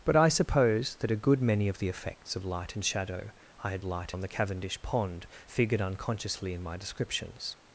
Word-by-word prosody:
But 160 Hz, -, +4 dB
I 160 Hz, +1 st, +10 dB
suppose 130 Hz, -6 st, +4 dB
that 115 Hz, -, 0 dB
a -, -, +4 dB
good 130 Hz, +5 st, +5 dB
many 105 Hz, -4 st, +4 dB
of 95 Hz, -2 st, -2 dB
the 95 Hz, -, -1 dB
effects 90 Hz, -, -6 dB
of -, -, -5 dB
light 90 Hz, -2 st, -5 dB
and 105 Hz, -, -6 dB
shadow 95 Hz, -2 st, -1 dB, 0.3 s
I -, -, -1 dB
had 95 Hz, 0 st, -5 dB
light 90 Hz, -1 st, -5 dB
on 90 Hz, 0 st, -6 dB
the 95 Hz, -, -5 dB
Cavendish 95 Hz, -3 st, -3 dB
pond 95 Hz, -7 st, -2 dB, 0.2 s
figured 115 Hz, -3 st, +2 dB
unconsciously 95 Hz, -1 st, -3 dB
in 90 Hz, -, -8 dB
my 85 Hz, 0 st, -7 dB
descriptions. 100 Hz, +2 st, -4 dB
100 Hz, 200 wpm, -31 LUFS, 90-115 Hz, 0.3 s, I